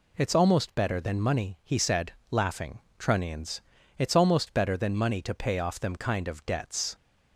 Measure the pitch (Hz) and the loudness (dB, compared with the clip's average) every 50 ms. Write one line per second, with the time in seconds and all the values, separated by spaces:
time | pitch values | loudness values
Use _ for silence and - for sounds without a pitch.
0 | _ _ _ - 143 - - 165 180 190 190 156 - - _ - 101 90 87 90 | _ _ _ -2 -2 2 4 4 6 6 6 4 2 0 _ 0 0 0 0 -2
1 | 82 101 98 101 104 123 143 127 104 95 95 _ _ - 147 110 - - 104 87 | -2 -2 -2 0 0 2 0 0 -2 -4 -8 _ _ -4 -2 -2 0 0 0 0
2 | 85 - - _ _ _ - 113 101 92 - - 85 - - - _ _ _ _ | -2 -4 -10 _ _ _ 0 0 0 0 -2 -6 -10 -10 -10 -16 _ _ _ _
3 | - - 113 95 90 82 78 78 80 - - - _ _ _ _ _ _ _ - | 0 0 2 2 0 -4 -6 -8 -8 -10 -12 -12 _ _ _ _ _ _ _ -4
4 | 135 - - 170 180 185 175 151 - - _ 120 98 92 92 90 113 104 101 104 | -4 2 4 4 6 6 4 2 0 0 _ 0 0 0 0 -2 0 -2 0 0
5 | 113 117 110 92 - - 101 _ - 123 95 90 85 87 - - - 98 90 - | 0 0 -2 -2 -4 -6 -8 _ -2 -2 -2 0 -2 -4 -4 -4 -6 -6 -6 -4
6 | - 120 113 98 87 87 78 76 _ - 95 78 - _ - - - - - _ | -4 -2 -2 -2 -4 -6 -8 -8 _ -6 -4 -4 -6 _ -8 -6 -6 -6 -8 _
7 | _ _ _ _ _ _ _ | _ _ _ _ _ _ _